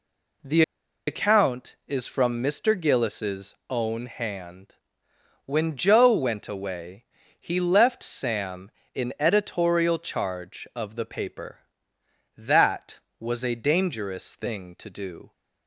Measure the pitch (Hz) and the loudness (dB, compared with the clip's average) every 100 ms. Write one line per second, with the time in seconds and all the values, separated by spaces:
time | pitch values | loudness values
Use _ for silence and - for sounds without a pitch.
0 | _ _ _ _ 135 160 156 _ _ _ | _ _ _ _ 0 2 2 _ _ _
1 | - - 208 214 151 123 - - _ 139 | -6 -2 4 4 4 0 -10 -20 _ -4
2 | - - 123 120 131 - 220 202 156 123 | -2 2 2 2 0 2 0 2 2 4
3 | 113 - 104 98 98 - _ 120 110 113 | 2 0 -2 -4 -8 -12 _ -2 -2 -4
4 | 120 - 113 98 87 90 95 _ _ _ | -8 -6 -6 -6 -12 -16 -20 _ _ _
5 | _ _ _ _ - 147 165 139 185 220 | _ _ _ _ -2 0 0 0 4 6
6 | 254 202 131 107 - 101 98 90 85 98 | 6 4 0 -2 -6 -6 -6 -6 -10 -14
7 | _ _ _ _ - 175 175 190 240 - | _ _ _ _ -4 -2 2 4 4 2
8 | - - 127 107 98 90 95 _ _ - | -2 -2 0 -2 -4 -8 -14 _ _ -6
9 | 123 - 151 202 202 - 170 170 170 165 | -4 0 2 2 0 0 2 2 2 0
10 | - 123 98 92 90 - - - 104 110 | -2 -4 -4 -6 -10 -16 -12 -8 -6 -6
11 | 113 - 98 - 85 - _ _ _ _ | -6 -6 -6 -6 -14 -14 _ _ _ _
12 | _ _ _ - 113 156 127 95 - - | _ _ _ -16 2 4 4 0 -12 -18
13 | _ _ 113 120 123 120 139 170 190 113 | _ _ -4 -2 -2 0 0 2 0 -2
14 | 101 92 - - 110 104 90 90 101 104 | -6 -4 -8 -6 -6 -6 -10 -14 -14 -8
15 | 98 85 90 _ _ _ | -8 -8 -16 _ _ _